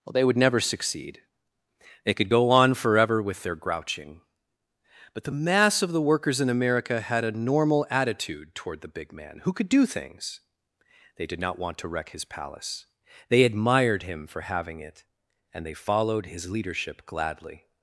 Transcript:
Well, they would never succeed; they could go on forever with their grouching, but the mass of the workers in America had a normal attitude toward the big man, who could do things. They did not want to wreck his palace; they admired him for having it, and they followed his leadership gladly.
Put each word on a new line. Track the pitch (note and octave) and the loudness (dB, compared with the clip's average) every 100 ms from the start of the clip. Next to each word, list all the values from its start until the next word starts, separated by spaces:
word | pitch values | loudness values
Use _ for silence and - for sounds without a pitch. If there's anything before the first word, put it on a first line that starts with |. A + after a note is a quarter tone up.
Well, | - | -2
they | B2+ | 2
would | C3 B2 | 4 6
never | B2+ A#2+ | 4 4
succeed; | - G#2 - D#2 C#2 - _ _ _ _ _ _ - - | -2 -4 -6 -8 -12 -16 _ _ _ _ _ _ -20 -6
they | - | -4
could | G2+ G2+ | 0 2
go | A#2 B2 | 4 8
on | B2+ C3 | 8 8
forever | B2+ A2+ G#2+ A2+ A2 | 4 4 4 4 2
with | G2+ F#2 | -2 -6
their | F#2 E2 | -6 -6
grouching, | F2+ E2 D#2+ - D2 D#2 _ _ _ _ _ _ _ - - | -4 -6 -6 -12 -12 -20 _ _ _ _ _ _ _ -20 -16
but | - | -12
the | - C#3+ | -8 -4
mass | D#3+ G3 G#3 - | 0 4 4 2
of | F#3 | 0
the | E3 | 2
workers | D3 D3+ D3+ C3 | 4 4 2 0
in | C3 | 2
America | B2 B2 B2 - A#2 | 2 2 2 0 -4
had | A2 A#2 | 0 -2
a | A2+ | 0
normal | A2 A#2 D3 D3+ D3 - | -2 0 2 4 2 2
attitude | C3 B2+ G#2 - D2+ D#2 | 0 0 -2 -8 -10 -12
toward | - - D#2 | -12 -10 -10
the | D#2 | -12
big | E2 D2 | -14 -14
man, | D#2+ D2+ D2 | -14 -16 -6
who | - | -6
could | F#3 F3+ | -4 2
do | C4+ | 2
things. | B3+ - C2+ - - - _ _ _ _ _ _ _ - | 2 -2 -10 -14 -14 -14 _ _ _ _ _ _ _ -12
They | E2 | -8
did | F2 | -4
not | F2+ F2+ | -4 -4
want | F2 E2 | -8 -8
to | E2+ | -8
wreck | E2 - | -8 -8
his | D#2 | -14
palace; | - - C#2+ C#2+ - - - _ _ - _ | -14 -12 -12 -12 -12 -14 -16 _ _ -20 _
they | A#2+ | 4
admired | B2 G#2+ A2+ C3 B2 G2 | 4 4 2 4 2 0
him | F#2 D#2+ | -4 -12
for | D2+ E2+ | -10 -12
having | D#2+ F2+ E2 D#2+ | -6 -6 -6 -12
it, | D2+ - _ _ _ _ _ | -16 -20 _ _ _ _ _
and | E2+ D#2+ | -12 -10
they | |
followed | D#2 - G#2 A2 A2 F2+ | -8 -2 0 0 -2 -6
his | F2+ F2+ | -12 -8
leadership | A2 F#2 E2 - - | -6 -6 -8 -10 -14
gladly. | - E2 D#2 D2+ D#2+ D2+ _ _ | -12 -6 -6 -6 -16 -20 _ _